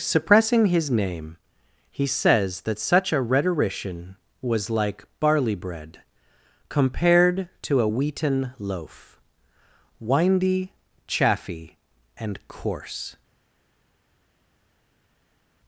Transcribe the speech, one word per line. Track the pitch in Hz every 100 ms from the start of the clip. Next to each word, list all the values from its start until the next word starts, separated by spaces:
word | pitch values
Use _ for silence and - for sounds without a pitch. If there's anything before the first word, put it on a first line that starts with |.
Suppressing | - 156 - 214 220 233
his | 208 175 147
name, | 117 95 85 78 85 _ _ _ _ _
he | - 139
says | - 185 117 95 87
that | - 107
such | - 180 185
a | 151
rhetorician | 117 131 170 165 107 - 98 85 90 95 _ _
was | 123 113 101
like | 110 104 - - _
barley | 151 151 123
bread | 95 90 82 78 85 _ _ _ _ _ _ _
compared | 147 131 127 175 175 180 180 180 _
to | - 135
a | 107
wheaten | 113 147 - 151 135 131 123
loaf, | 98 92 78 - - _ _ _ _ _ _ _ _ _
windy, | 110 139 180 185 185 185 185 _ _ _ -
chaffy, | - 127 101 - 82 82 _ _ _ _
and | - 107 98 _
coarse. | - 110 85 - - - - _ _ _ _ _ _ _ _ _ _ _ _ _ _ _ _ _ _ _ _ _ _ _ _